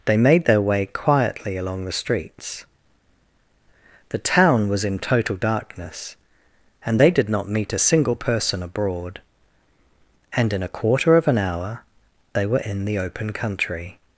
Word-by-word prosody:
They 110 - +3
made 150 +9 +5
their 105 -3 +5
way 100 -1 0
quietly 120 -6 0
along 95 0 -6
the 95 - -7
streets. - - -5 1.4
The - - -4
town 160 - +4
was 100 0 -1
in 100 -2 -2
total 115 -2 0
darkness, 110 +3 -6 0.7
and 115 0 0
they 150 +5 +8
did 140 - +1
not 105 -1 -3
meet 105 -1 -3
a - - -2
single 145 -7 +4
person 115 -5 -1
abroad, 90 0 -6 1.1
and 115 -4 +1
in 95 -2 -3
a 90 - -5
quarter 135 - +3
of 165 - +2
an - - +3
hour 95 +3 -4 0.5
they 100 0 -1
were 130 +5 0
in 100 -2 -6
the 105 -1 -2
open 95 +4 -6
country. 95 -6 -5
105 Hz, 150 wpm, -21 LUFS, 95-120 Hz, 1.4 s, they